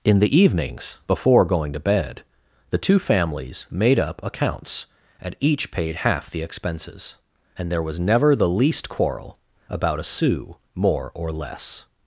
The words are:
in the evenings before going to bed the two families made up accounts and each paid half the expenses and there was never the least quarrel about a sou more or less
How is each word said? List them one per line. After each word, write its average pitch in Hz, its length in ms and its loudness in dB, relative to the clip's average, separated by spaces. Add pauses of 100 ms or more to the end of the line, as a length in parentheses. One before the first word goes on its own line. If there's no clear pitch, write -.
in 101 160 6
the 104 160 4
evenings 90 600 2 (100)
before 127 360 6
going 80 280 0
to 73 80 -6
bed 98 420 -2 (480)
the 90 80 0
two - 220 4
families 78 680 -2
made 113 280 2
up 78 240 -2
accounts - 640 -6 (340)
and 90 200 -8
each 147 320 0
paid 82 240 -2
half 87 340 -2
the 80 120 -6
expenses - 760 -8 (420)
and 87 120 -4
there 85 120 0
was 80 160 -4
never 120 380 4
the 98 120 2
least 120 400 0
quarrel - 500 -4 (300)
about 85 300 -2
a 80 60 -6
sou 87 520 -2 (200)
more 80 380 0
or 82 180 -4
less - 540 -8 (220)